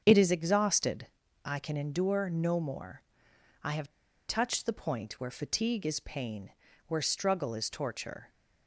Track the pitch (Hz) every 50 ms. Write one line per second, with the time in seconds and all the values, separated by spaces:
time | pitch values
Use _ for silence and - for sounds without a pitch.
0 | _ 214 220 202 196 170 180 165 160 165 196 208 214 202 - - - 123 82 120
1 | 123 - _ _ _ _ _ _ _ 143 143 143 - - 151 147 143 147 139 170
2 | 185 190 202 196 196 185 165 165 165 170 175 170 160 143 127 - - 92 - -
3 | _ _ _ _ _ _ _ _ _ _ _ _ - 151 147 156 143 - _ _
4 | _ _ _ _ _ - - 220 240 - - - - - 220 - - 170 135 113
5 | 107 107 - - 127 123 - - 147 - - - 226 233 240 214 175 160 151 -
6 | _ - - 143 127 117 107 101 98 - - _ _ - - _ _ - 165 156
7 | 143 - - - - 196 190 180 151 120 113 110 110 - - - 151 120 - -
8 | - - - - - - _ _ _ _ _ _ _